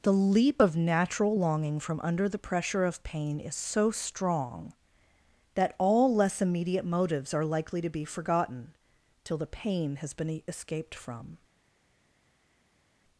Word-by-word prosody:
The 200 - +5
leap 220 +9 +6
of 170 -5 +6
natural 180 +6 +2
longing 155 -5 0
from 160 0 -4
under 170 +5 0
the 210 +1 -5
pressure 185 +1 -1
of 175 -2 -2
pain 150 -2 -5
is 160 -3 -8
so 215 +1 +1
strong, 160 - -3 0.8
that 190 -1 +1
all 230 +7 +5
less 200 -1 +2
immediate 180 +1 0
motives 170 -6 -1
are 155 +1 0
likely 160 +2 -2
to 170 - -3
be 160 -2 -6
forgotten, 160 -4 -2 0.5
till 165 -2 -4
the 160 - -4
pain 170 -10 -3
has 145 0 -8
been 160 -1 -5
escaped 160 -2 -8
from. 115 -9 -13
170 Hz, 140 wpm, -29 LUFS, 155-190 Hz, 0.8 s, leap